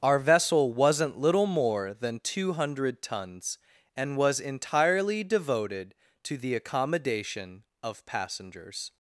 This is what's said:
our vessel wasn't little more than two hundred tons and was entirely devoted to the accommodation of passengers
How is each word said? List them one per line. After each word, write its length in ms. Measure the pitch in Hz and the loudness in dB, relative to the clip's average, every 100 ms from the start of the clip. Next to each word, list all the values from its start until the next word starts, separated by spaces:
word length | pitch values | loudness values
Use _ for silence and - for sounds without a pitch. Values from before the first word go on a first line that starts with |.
our 160 | 131 143 | 4 4
vessel 560 | 135 170 - 160 135 | 6 6 6 4 2
wasn't 460 | 117 143 151 151 123 | 4 4 4 0 2
little 260 | 147 190 | 2 4
more 480 | 202 170 120 104 98 | 2 2 2 0 -4
than 260 | 104 120 117 | -4 -6 -4
two 340 | - - 190 | -6 -4 -4
hundred 480 | 165 147 135 135 120 | -2 -2 0 -2 -4
tons 580 | - 107 92 90 - - _ _ _ | -8 -6 -8 -10 -10 -10 _ _ _
and 220 | - 139 139 | -6 -4 2
was 220 | 143 131 | 2 2
entirely 840 | 139 135 - 151 165 185 202 214 | -4 -8 0 4 4 4 0 -4
devoted 680 | 190 214 147 117 104 98 95 _ _ _ | 0 -2 0 -2 -2 -6 -10 _ _ _
to 140 | - 139 | -8 -6
the 180 | 127 | -2
accommodation 1080 | 117 - 135 135 170 135 107 101 107 92 92 _ _ | -4 -2 -2 0 -2 -2 -4 -4 -10 -10 -14 _ _
of 220 | 113 104 | -10 -10
passengers 840 | - 110 92 - 95 87 92 - - _ _ | -8 -6 -6 -8 -12 -16 -14 -14 -14 _ _